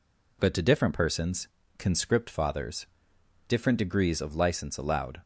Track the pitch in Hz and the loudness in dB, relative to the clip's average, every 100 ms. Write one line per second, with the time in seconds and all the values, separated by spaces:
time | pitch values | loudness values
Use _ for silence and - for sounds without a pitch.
0 | _ _ _ _ 95 95 82 147 113 - | _ _ _ _ 0 2 4 4 2 2
1 | 80 - 85 92 - _ _ - 101 85 | 0 0 -4 -4 -10 _ _ -4 -2 0
2 | - 117 - - 76 71 58 - - _ | 2 0 0 -2 -2 -2 -8 -10 -16 _
3 | _ _ _ _ _ 120 - 117 95 101 | _ _ _ _ _ 0 2 0 0 2
4 | 90 78 76 78 87 85 73 - 71 76 | 2 0 -4 0 0 0 -8 -6 -2 -2
5 | 65 85 | -2 -12